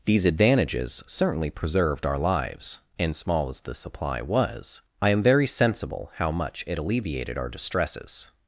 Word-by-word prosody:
These 105 Hz, -3 st, +3 dB
advantages 90 Hz, -, +3 dB
certainly 80 Hz, -2 st, +2 dB
preserved 80 Hz, -4 st, -1 dB
our 70 Hz, 0 st, -2 dB
lives; -, -, -1 dB, 0.2 s
and 80 Hz, -2 st, -1 dB
small 80 Hz, -3 st, 0 dB
as 65 Hz, -, +1 dB
the -, -, -11 dB
supply -, -, -5 dB
was, -, -, -1 dB, 0.2 s
I 100 Hz, -, +4 dB
am 105 Hz, 0 st, +2 dB
very 135 Hz, +3 st, +5 dB
sensible 120 Hz, -3 st, +3 dB
how 80 Hz, -, -2 dB
much 85 Hz, +1 st, -5 dB
it 85 Hz, -2 st, -4 dB
alleviated 75 Hz, -, -4 dB
our 60 Hz, -2 st, -5 dB
distresses. -, -, -1 dB
80 Hz, 155 wpm, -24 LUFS, 70-105 Hz, 0.2 s, very